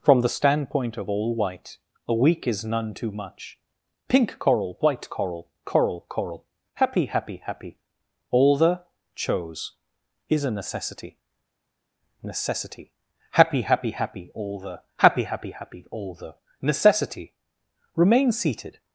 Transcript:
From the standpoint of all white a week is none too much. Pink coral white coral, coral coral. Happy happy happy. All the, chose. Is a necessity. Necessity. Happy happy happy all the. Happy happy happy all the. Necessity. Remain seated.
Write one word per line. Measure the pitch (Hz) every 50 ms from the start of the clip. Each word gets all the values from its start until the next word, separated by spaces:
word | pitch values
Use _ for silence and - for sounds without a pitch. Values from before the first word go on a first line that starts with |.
From | _ - 139 127
the | 120 117
standpoint | - - - 139 143 156 143 - - 139 127 117 110
of | 117 98
all | 101 101 104 107 117 117
white | 113 104 92 92 90 _ - - _ _ _ _ _ _
a | - 117
week | 113 123 156 170 165 -
is | 127 110 95 104
none | 110 113 113 113 110 101
too | - - 110
much. | 101 107 101 90 _ - - - - _ _ _ _ _ _ _ _ _ _
Pink | _ - 277 247 - - _
coral | - 139 127 110 98 90 92 _
white | 151 151 139 - - -
coral, | - - 101 92 87 85 - _ _ _ _
coral | - - 156 131 104 90 87 _ _
coral. | - - 101 90 85 - _ _ _ _ _ _ _
Happy | - 262 254 - 180 147
happy | 117 - 117 - - 95 87 -
happy. | - 104 _ - 90 - _ _ _ _ _ _ _ _ _ _ _
All | - 127 135 143 143
the, | 139 160 170 180 180 _ _ _ _ _ _ _
chose. | - - - 110 92 85 82 80 - - - _ _ _ _ _ _ _ _ _ _ _
Is | _ 156 151 143
a | 131
necessity. | 107 101 - - - 104 - - 101 - - 87 _ _ _ _ _ _ _ _ _ _ _ _ _ _ _ _ _ _ _ _ _ _
Necessity. | - 104 98 - - - 120 - - 101 - - 80 _ _ _ _ _ _ _ _ _
Happy | - - - - - 131
happy | 110 - 127 - - 117
happy | - - 131 - - 107 87 -
all | _ 110 104 101 101 98
the. | 95 95 90 - _ _ _ -
Happy | - 175 - 135 110
happy | - 117 104 - 98
happy | - - 104 _ - 90 87 _
all | - 113 101 95 87
the. | - 90 80 - _ _ _ _ _
Necessity. | - 139 147 - - 208 208 - 135 - - 101 85 - _ _ _ _ _ _ _ _ _ _ _ _ _
Remain | 160 175 196 226 262 277 254
seated. | 214 - - 156 120 - - 78 - _ _ _